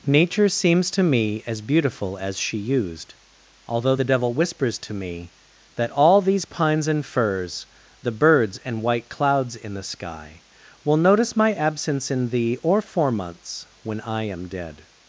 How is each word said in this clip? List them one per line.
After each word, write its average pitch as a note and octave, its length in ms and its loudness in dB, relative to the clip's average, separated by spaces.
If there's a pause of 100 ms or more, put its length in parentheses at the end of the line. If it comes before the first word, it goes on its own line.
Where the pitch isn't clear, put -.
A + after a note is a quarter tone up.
Nature F3 440 4
seems F3 400 2
to - 140 0
me A2+ 420 2
as A2+ 160 -4
beautiful A#2+ 560 0
as F#2+ 220 -6
she - 180 -4
used, G#2 560 -4 (540)
although A#2+ 280 0
the C3 120 0
devil B2 280 0
whispers C3+ 460 -2
to - 140 -10
me F2 380 -8 (440)
that A#2 160 -2
all E3+ 300 6
these F#3+ 240 0
pines D#3 420 0
and D3+ 180 -2
firs, F#2+ 640 -2 (340)
the A#2+ 100 -2
birds A#2+ 520 4
and A2+ 180 -4
white A#2+ 280 -2
clouds C3+ 480 -2
in G#2+ 160 -10
the F#2+ 100 -8
sky D#2+ 580 -12 (440)
will D3 100 4
notice G3+ 400 4
my A3 180 2
absence D3+ 560 -2
in B2+ 200 0
thee A#2+ 320 0
or F#3+ 180 2
four D#3 320 0
months F2+ 560 -8 (160)
when A2 180 -6
I A2 220 -4
am F#2 240 -6
dead. E2 360 -10 (240)